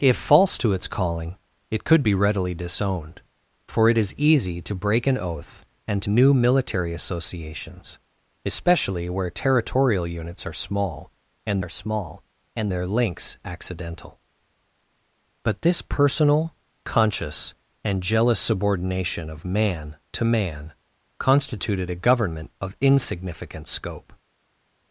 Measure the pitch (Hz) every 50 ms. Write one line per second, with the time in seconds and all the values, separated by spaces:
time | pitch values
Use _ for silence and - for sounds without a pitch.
0 | - 131 120 - - - 143 165 196 180 - - - 110 98 95 - - - -
1 | 90 85 85 85 82 82 90 _ _ _ _ _ _ _ 110 110 - - 160 160
2 | 127 110 98 92 101 101 104 101 92 90 90 85 87 87 - - 107 98 95 85
3 | 78 78 80 - _ _ _ _ _ _ _ _ _ - - 117 110 113 113 113
4 | 107 98 - - 147 151 160 139 101 92 85 87 - - 104 92 - 101 107 120
5 | - 139 131 110 92 90 82 73 71 - - - - _ _ _ _ - 104 98
6 | - 101 104 117 131 139 143 127 120 123 131 135 123 - - 92 87 85 85 80
7 | - - 92 85 - - - 85 80 78 80 - - - 87 87 - - - _
8 | _ _ _ _ _ _ _ _ _ 101 - - - 175 180 - - - 95 87
9 | 87 87 90 95 92 87 - - - 135 131 123 - - - 131 135 127 107 92
10 | 85 85 85 82 82 85 90 - - 92 90 - - - 101 101 101 90 80 80
11 | 82 - _ _ _ _ _ _ _ 110 101 98 90 87 - - - 107 107 107
12 | 104 101 107 - _ _ _ _ _ _ _ 117 107 101 92 90 90 90 101 120
13 | 123 98 85 - - - - _ - 95 87 - - - 90 82 87 85 85 -
14 | - - - _ _ _ _ _ _ _ _ _ _ _ _ _ _ _ _ _
15 | _ _ _ _ _ _ _ _ _ 113 104 _ - 170 180 - - _ - -
16 | 143 143 - - 156 147 147 151 160 165 _ _ _ _ _ _ _ - - 120
17 | 110 107 - - - 76 - - - - - _ _ _ _ _ - 107 98 95
18 | 90 87 110 110 117 123 117 - - - 117 95 101 101 101 87 90 92 92 92
19 | 92 - - 90 80 78 80 76 - 87 95 104 110 104 90 78 78 76 73 _
20 | _ _ - - 113 113 117 113 101 87 76 73 73 80 - _ _ _ _ _
21 | _ _ _ _ - 131 135 143 - - - 101 - - 101 92 92 87 90 87
22 | - 120 127 120 110 87 80 78 78 - _ _ - 95 - _ 135 135 139 135
23 | - - 98 85 92 92 82 - - - - 78 78 - - - - 90 80 -
24 | _ - - _ _ _ _ _ _ _ _ _ _ _ _ _ _ _